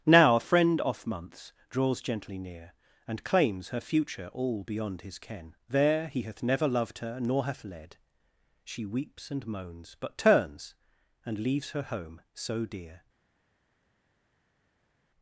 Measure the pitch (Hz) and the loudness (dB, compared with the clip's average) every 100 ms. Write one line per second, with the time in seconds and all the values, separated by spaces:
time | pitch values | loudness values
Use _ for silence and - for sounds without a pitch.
0 | - 170 143 117 - 175 170 165 131 117 | 10 10 10 6 6 4 6 2 0 -2
1 | 117 92 85 - - _ _ 131 131 127 | -6 -6 -8 -16 -20 _ _ 0 0 0
2 | - 110 - 95 92 85 85 _ _ _ | -2 -6 -6 -8 -8 -12 -16 _ _ _
3 | - 110 - 185 135 95 90 120 - 156 | -8 -8 0 4 4 0 -6 -8 0 0
4 | 151 - 90 - 127 110 95 107 107 92 | 0 -6 -10 -4 -2 -2 -4 -4 -4 -6
5 | 101 - - 104 80 - _ 139 147 156 | -10 -14 -12 -12 -12 -20 _ 2 4 2
6 | 160 131 107 - 123 131 151 120 113 - | -2 -4 -6 -4 -2 2 2 0 -2 -6
7 | 117 123 120 135 127 135 104 85 80 - | -8 -4 0 0 -2 -6 -12 -14 -16 -20
8 | _ _ _ _ _ _ - - 104 120 | _ _ _ _ _ _ -14 -8 -4 -4
9 | 151 - - 139 113 98 90 85 82 - | -6 -12 -8 -6 -4 -8 -8 -12 -16 -10
10 | - - 220 165 82 76 - _ _ _ | -10 2 6 6 4 -10 -16 _ _ _
11 | _ _ - 107 117 139 - 147 - 107 | _ _ -8 -4 -2 -2 -4 -8 -6 -8
12 | 82 82 _ - - 113 113 98 82 85 | -8 -14 _ -12 -6 -4 -4 -8 -12 -18
13 | _ _ _ _ _ _ _ _ _ _ | _ _ _ _ _ _ _ _ _ _
14 | _ _ _ _ _ _ _ _ _ _ | _ _ _ _ _ _ _ _ _ _
15 | _ _ | _ _